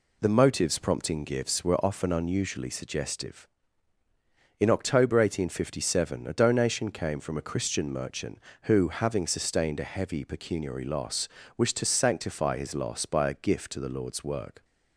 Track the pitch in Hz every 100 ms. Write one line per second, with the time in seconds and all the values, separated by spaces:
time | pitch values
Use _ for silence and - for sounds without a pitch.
0 | _ _ 107 110 135 - 82 - - 87
1 | - 80 71 67 65 - 87 87 95 -
2 | 90 85 85 95 95 - 64 - - 78
3 | 71 - 60 - - _ _ _ _ _
4 | _ _ _ _ _ _ 104 98 - 131
5 | 127 113 104 - 87 - 85 - - 92
6 | 80 64 60 - 117 120 117 - 107 -
7 | 80 73 - 76 - - - - 73 67
8 | 64 - 57 50 - - - 107 85 -
9 | 113 110 80 85 - 92 80 76 78 -
10 | 95 78 65 85 - 85 73 64 64 73
11 | 60 - - - - - 120 - - -
12 | 127 98 - - 73 65 69 71 60 -
13 | - 78 71 71 - 80 - 71 67 65
14 | 64 - 71 71 50 - _ _ _